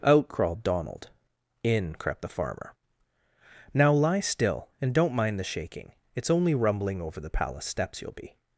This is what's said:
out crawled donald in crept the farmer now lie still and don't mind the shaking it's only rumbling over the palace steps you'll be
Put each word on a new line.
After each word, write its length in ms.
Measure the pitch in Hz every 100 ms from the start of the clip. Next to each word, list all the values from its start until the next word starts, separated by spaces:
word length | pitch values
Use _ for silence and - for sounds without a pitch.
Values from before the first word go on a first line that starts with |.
out 240 | - 147 -
crawled 360 | - 90 85
donald 460 | 101 90 69 50 - _ _ _ _ _
in 320 | 113 110 87
crept 280 | 78 - -
the 60 | -
farmer 460 | - 71 - - _ _ _ _ _ _ _ - - -
now 200 | 135 147
lie 280 | 147 151 196
still 480 | - - 110 64 - _
and 140 | 131
don't 180 | 131 165
mind 260 | 123 110 101
the 60 |
shaking 480 | 92 90 80 - - _ _
it's 160 | - -
only 240 | 170 175
rumbling 480 | 139 107 104 98 95
over 180 | 82 -
the 100 | 78
palace 360 | - 90 71 -
steps 340 | - - -
you'll 120 | -
be 260 | - - _ _